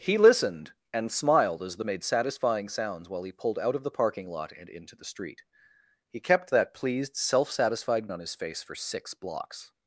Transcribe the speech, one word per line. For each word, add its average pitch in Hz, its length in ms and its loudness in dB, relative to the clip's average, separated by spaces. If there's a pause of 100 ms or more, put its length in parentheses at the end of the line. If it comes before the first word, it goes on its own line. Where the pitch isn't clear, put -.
He 202 160 2
listened 127 540 6 (200)
and 113 200 -4
smiled 127 500 4
as 92 160 -8
the 110 80 -6
made 98 180 -4
satisfying 117 680 0
sounds 92 400 -6
while 92 140 -6
he 95 100 -8
pulled 110 240 -2
out 120 180 0
of 135 80 -6
the 139 60 -4
parking 104 360 -2
lot 80 240 -8
and 78 200 -18
into 82 260 -16
the - 80 -20
street. - 380 -12 (680)
He 117 140 -12
kept 180 300 4
that 113 200 4
pleased, 135 460 -4
self - 340 2
satisfied 113 580 0
on 87 100 -6
his 82 140 -10
face - 280 -8
for - 140 -14
six - 380 -8
blocks. - 580 -10 (160)